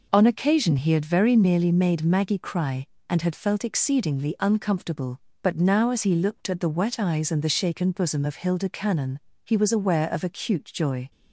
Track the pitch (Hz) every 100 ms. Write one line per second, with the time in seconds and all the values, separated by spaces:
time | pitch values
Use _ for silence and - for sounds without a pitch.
0 | _ 202 226 233 285 320 185 139 151 160
1 | 151 175 226 240 185 175 175 175 180 165
2 | 160 185 196 202 - 180 143 131 135 -
3 | - 170 165 - 208 208 226 - - 277
4 | 170 139 143 - 196 208 - 190 - 156
5 | 127 127 - _ 185 165 180 208 240 240
6 | 202 165 190 - - 180 165 156 220 240
7 | 190 156 156 156 156 - 175 165 185 180
8 | 175 147 147 - 180 180 190 - 208 165
9 | 131 135 - _ - 220 208 220 196 165
10 | 156 165 180 - - 175 - - 147 127
11 | 127 _ _